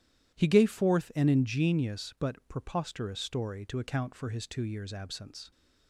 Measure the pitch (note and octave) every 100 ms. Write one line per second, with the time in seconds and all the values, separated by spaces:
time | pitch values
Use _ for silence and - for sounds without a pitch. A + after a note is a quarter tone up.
0 | _ _ _ - E3 G3+ A3 - F#3+ F3+
1 | - D3+ D3 C3+ A#2+ B2 E3 E3+ A#2+ G2+
2 | - - C3+ - _ C3 - F3 D3+ -
3 | G#2+ G2 - B2+ A2 G2 G2+ B2+ A#2+ C3+
4 | B2 - B2 A2+ - - A2 G#2+ G2 G2+
5 | F#2+ - G2+ - - _ _ _